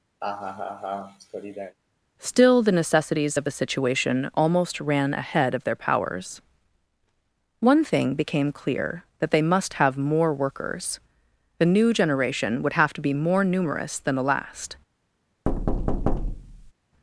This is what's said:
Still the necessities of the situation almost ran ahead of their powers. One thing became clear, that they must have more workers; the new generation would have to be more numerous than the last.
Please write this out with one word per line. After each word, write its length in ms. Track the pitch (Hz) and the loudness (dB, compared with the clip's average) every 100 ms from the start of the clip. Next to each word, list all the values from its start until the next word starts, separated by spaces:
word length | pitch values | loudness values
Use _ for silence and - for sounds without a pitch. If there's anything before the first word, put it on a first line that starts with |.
| _ _ 101 101 98 98 95 101 98 98 98 - - 104 104 101 95 _ _ _ _ _ | _ _ -8 -8 -10 -10 -10 -8 -8 -8 -10 -20 -14 -14 -12 -12 -14 _ _ _ _ _
Still 440 | - - 254 247 | -2 6 6 6
the 100 | 214 | 4
necessities 640 | 175 165 156 - 156 147 143 | 2 4 2 2 -2 0 -2
of 80 | |
the 100 | 147 | -4
situation 760 | - 131 - 131 135 135 127 139 | -6 -4 -2 0 0 0 -2 -2
almost 460 | - 160 175 175 - | 0 2 2 0 -4
ran 340 | 147 143 139 | -2 0 0
ahead 400 | 143 143 165 127 | -2 -2 0 0
of 100 | 123 | 0
their 120 | - 113 | -4 -4
powers. 680 | - 120 92 92 - - _ _ _ _ _ _ _ _ _ _ _ _ | 0 0 -2 -8 -10 -18 _ _ _ _ _ _ _ _ _ _ _ _
One 240 | 226 302 | 4 4
thing 320 | 302 143 127 143 | 4 0 0 -2
became 360 | 151 151 143 | -2 0 -2
clear, 540 | - - - 76 170 _ _ | -2 -4 -4 -4 -8 _ _
that 120 | 156 | 0
they 100 | 156 | 2
must 320 | 160 185 - | 4 2 0
have 240 | - 139 135 | 2 2 2
more 360 | 139 156 165 | 0 2 0
workers; 680 | 139 135 - - - - - _ _ _ _ _ _ | 0 -4 -4 -8 -8 -8 -12 _ _ _ _ _ _
the 80 | 170 | 2
new 280 | 196 233 | 4 4
generation 680 | 220 165 139 123 - 104 123 | 2 2 2 0 -2 -2 -2
would 120 | 147 | 0
have 180 | - 151 | 2 0
to 100 | - | 0
be 120 | 143 | -2
more 320 | 143 160 190 | 0 0 2
numerous 560 | 190 185 165 - 151 - | 2 0 0 -4 -6 -6
than 160 | - 131 | -2 -2
the 80 | |
last. 520 | 131 135 - - - - _ _ _ _ _ _ - - - - - - - - - - - - - _ _ _ | 0 -2 -4 -14 -14 -16 _ _ _ _ _ _ -2 0 0 0 0 2 2 0 -2 -8 -14 -20 -20 _ _ _